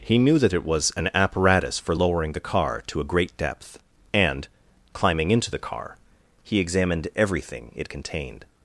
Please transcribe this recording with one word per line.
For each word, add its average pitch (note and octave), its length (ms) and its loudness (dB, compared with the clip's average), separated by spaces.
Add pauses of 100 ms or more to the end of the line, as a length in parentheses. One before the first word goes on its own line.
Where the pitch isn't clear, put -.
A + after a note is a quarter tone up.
He A2+ 140 2
knew C#3+ 220 6
that G#2 140 4
it F2 120 -2
was D#2 320 0
an E2+ 160 -2
apparatus F#2+ 680 2
for - 160 -2
lowering E2+ 380 0
the E2+ 80 -6
car D2+ 480 -2
to D#2 140 -6
a - 20 -4
great F2 320 0
depth, - 440 -8 (340)
and, C#2+ 340 2 (460)
climbing E2 380 2
into A#2 200 2
the - 80 -6
car, - 380 -12 (460)
he G#2 160 0
examined F2 560 0
everything C#2 600 -4
it - 140 -8
contained. - 580 -10 (180)